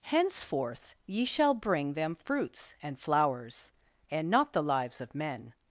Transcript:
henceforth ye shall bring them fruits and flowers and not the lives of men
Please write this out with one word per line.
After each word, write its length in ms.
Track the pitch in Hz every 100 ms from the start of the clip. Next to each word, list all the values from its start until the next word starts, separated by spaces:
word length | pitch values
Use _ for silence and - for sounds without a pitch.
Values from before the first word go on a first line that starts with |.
henceforth 920 | - 311 370 - - 143 120 - - -
ye 200 | - 202
shall 280 | 247 - 294
bring 400 | 247 208 165 143
them 220 | 147 160
fruits 600 | 165 - 285 165 - - -
and 180 | 151 135
flowers 720 | - 151 147 123 117 - - _ _ _ _
and 200 | 156 160
not 240 | 233 285
the 100 | 175
lives 360 | 151 135 123 -
of 160 | 123
men 380 | 139 151 123 117 _ _